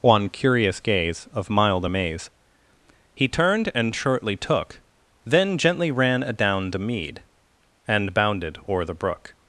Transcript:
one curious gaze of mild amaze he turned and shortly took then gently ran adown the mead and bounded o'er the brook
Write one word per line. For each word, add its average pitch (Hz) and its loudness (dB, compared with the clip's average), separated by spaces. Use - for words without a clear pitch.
one 104 6
curious 120 2
gaze 85 -2
of 101 -6
mild 104 2
amaze 90 -4
he 135 0
turned 196 0
and 117 0
shortly 120 -2
took - -4
then 180 2
gently 170 0
ran 127 2
adown 101 0
the 92 -4
mead 98 -6
and 101 0
bounded 98 0
o'er 92 -2
the 85 -8
brook - -6